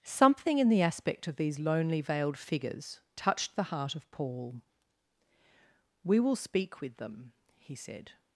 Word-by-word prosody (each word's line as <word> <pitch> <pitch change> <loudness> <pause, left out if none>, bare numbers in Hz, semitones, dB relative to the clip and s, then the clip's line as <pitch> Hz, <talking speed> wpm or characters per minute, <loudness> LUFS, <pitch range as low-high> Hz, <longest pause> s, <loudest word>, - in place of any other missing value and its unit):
Something 280 +3 +5
in 260 -4 +6
the 215 -4 +6
aspect 170 +1 -1
of 165 - -5
these 150 0 -2
lonely 160 0 +1
veiled 145 -1 -2
figures 145 -5 -6
touched - - 0
the - - -2
heart 140 +1 -4
of 155 - -13
Paul," 125 -4 -8 1.4
We 200 +5 +5
will 260 +2 +3
speak 190 -6 -3
with 130 -5 -9
them," 115 +3 -13 0.2
he - - -15
said. - - -14
155 Hz, 150 wpm, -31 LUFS, 135-190 Hz, 1.4 s, in